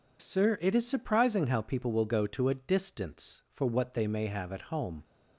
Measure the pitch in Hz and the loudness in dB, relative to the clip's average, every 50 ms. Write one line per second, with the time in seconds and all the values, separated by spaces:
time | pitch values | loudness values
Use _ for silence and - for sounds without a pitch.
0 | _ _ _ - - - - 190 196 220 214 - 170 190 185 240 233 - - - | _ _ _ -16 -12 -4 0 2 2 2 2 2 0 2 2 2 2 0 -2 -4
1 | - - 214 220 247 254 208 202 151 123 127 113 107 - 131 127 - 120 110 113 | 0 0 2 4 4 4 4 2 2 2 2 0 0 -2 -4 -2 -2 0 2 2
2 | 110 110 113 107 104 101 - - 127 131 135 127 _ - 185 185 - - _ - | 2 2 2 2 2 0 0 0 0 0 0 -2 _ 0 0 0 0 -4 _ -6
3 | 95 80 - - - - - - _ _ _ - 139 123 113 123 127 127 - 120 | -8 -8 -6 -6 -6 -6 -8 -10 _ _ _ -2 -2 0 2 0 -2 0 -2 -2
4 | 110 107 107 107 110 101 101 101 92 87 95 95 - - 160 156 123 92 82 78 | 0 0 0 -2 -2 -2 -2 -4 -4 -6 -8 -10 -8 -6 -4 -4 -4 -4 -6 -10
5 | 78 _ _ _ _ _ _ | -12 _ _ _ _ _ _